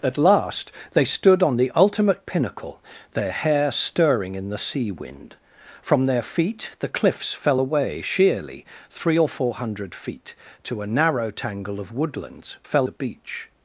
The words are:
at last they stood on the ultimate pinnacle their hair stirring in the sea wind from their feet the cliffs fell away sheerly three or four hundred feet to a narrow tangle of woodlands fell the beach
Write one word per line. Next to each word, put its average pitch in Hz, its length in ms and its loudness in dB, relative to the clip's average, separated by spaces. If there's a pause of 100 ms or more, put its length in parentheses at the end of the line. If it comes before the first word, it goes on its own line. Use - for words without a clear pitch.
at 131 140 -2
last 147 540 2 (220)
they 143 120 4
stood 185 380 4
on 135 140 2
the 127 140 2
ultimate 202 540 4
pinnacle - 580 -4 (280)
their 101 200 -2
hair 147 400 2
stirring 120 640 2
in 95 140 -4
the 104 80 -4
sea 117 340 -2
wind 69 440 -12 (460)
from 131 240 2
their 127 180 2
feet - 560 -2
the 135 100 -4
cliffs - 440 0
fell 135 280 0
away 131 420 0
sheerly 92 640 0 (240)
three 160 300 0
or 160 100 4
four 123 260 -2
hundred 104 400 -6
feet - 400 -12 (300)
to 110 160 -6
a 104 60 -6
narrow 123 440 0
tangle 101 500 -6
of 101 120 -10
woodlands 113 680 -8
fell 131 280 0
the - 140 -6
beach - 520 -10 (160)